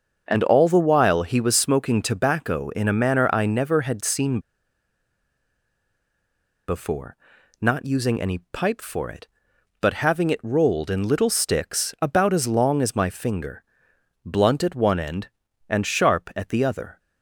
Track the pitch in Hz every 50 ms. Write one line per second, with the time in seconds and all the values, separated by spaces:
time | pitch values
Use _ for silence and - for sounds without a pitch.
0 | _ _ _ _ _ - 107 107 - - 110 135 165 170 170 180 165 151 151 147
1 | 127 101 85 85 85 87 123 123 113 120 117 - - - 139 135 - - 117 107
2 | - - 117 95 - 135 151 165 _ - 90 71 69 71 - 101 104 107 104 110
3 | 120 127 135 131 127 - - 110 107 107 107 117 139 147 165 156 120 135 123 101
4 | - - - - 139 139 131 104 - _ _ _ _ _ _ _ _ _ _ _
5 | _ _ _ _ _ _ _ _ _ _ _ _ _ _ _ _ _ _ _ _
6 | _ _ _ _ _ _ _ _ _ _ _ _ _ - 87 - - - 80 69
7 | 65 - - _ _ _ - _ _ _ _ _ 107 113 127 151 - 135 135 135
8 | 120 127 117 - - 95 92 87 _ _ - - 180 202 226 - - - - 85
9 | 69 60 55 - - _ _ _ _ _ _ _ _ _ _ _ - 104 90 -
10 | 151 151 165 160 175 160 151 - - 113 123 156 165 131 87 78 78 87 95 95
11 | 101 107 143 - 226 233 - - - - - 76 - _ - - - - - _
12 | 160 139 - 185 190 202 190 170 120 120 113 113 123 135 147 147 131 110 - 107
13 | 95 90 - - - 123 107 87 73 67 64 - _ _ _ _ _ _ _ _
14 | _ _ _ _ _ 87 85 101 101 110 139 143 - 180 - 127 110 104 95 87
15 | 80 73 82 95 107 - _ _ _ _ _ _ _ - 107 104 101 - - -
16 | 185 143 95 85 _ - - - 98 _ - 117 131 135 - - 58 - - _
17 | _ _ _ _